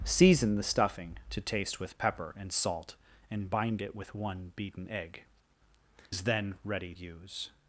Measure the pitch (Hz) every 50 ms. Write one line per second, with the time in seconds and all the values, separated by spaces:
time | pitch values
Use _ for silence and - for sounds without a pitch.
0 | - - - - 180 185 180 143 123 107 104 101 101 - - 117 110 98 - -
1 | 87 85 87 - - - - 110 - - 113 104 95 - - - 92 90 - -
2 | - 110 - - 85 80 - 101 98 95 - - - 101 85 82 85 - - -
3 | - - - - - _ 110 104 98 92 110 107 110 117 110 101 101 101 - 104
4 | 95 - - 104 107 104 92 92 92 90 - - 104 98 - - 90 87 107 101
5 | 85 85 90 - - - _ _ _ _ _ _ _ _ _ _ _ _ _ -
6 | - - - 92 92 120 113 107 101 101 95 - - 101 104 92 92 87 85 87
7 | 90 85 82 82 82 73 - - - - - _ _